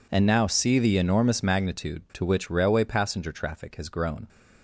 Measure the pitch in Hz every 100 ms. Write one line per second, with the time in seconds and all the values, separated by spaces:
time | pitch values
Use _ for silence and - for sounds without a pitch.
0 | _ 98 104 113 107 - 123 131 117 95
1 | 90 101 120 113 95 95 95 85 - 80
2 | - - 90 95 - 87 95 113 110 113
3 | 101 95 80 - 76 78 - - 78 85
4 | 82 76 107 _ _ -